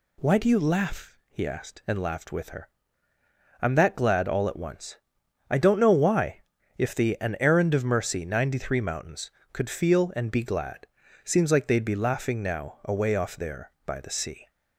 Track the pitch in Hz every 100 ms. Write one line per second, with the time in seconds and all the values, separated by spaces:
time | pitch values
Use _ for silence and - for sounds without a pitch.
0 | _ _ 139 208 233 233 151 175 196 -
1 | - _ _ - 80 71 - - - 101
2 | 87 80 - 87 - - - _ _ _
3 | _ _ _ _ _ _ 123 135 190 -
4 | 120 92 95 101 101 - 82 - - -
5 | _ _ _ _ _ 131 185 208 226 170
6 | 160 214 87 - _ _ _ - 123 -
7 | 113 - 113 101 139 170 170 147 123 120
8 | - 92 87 107 135 131 - 127 98 80
9 | - 78 - _ _ - 127 - 170 180
10 | 180 120 117 120 113 92 69 - - _
11 | _ - - 175 160 151 - 117 113 101
12 | 117 135 - 117 98 80 73 - - 101
13 | 107 104 87 - 82 67 - _ - 69
14 | - - - - - _ _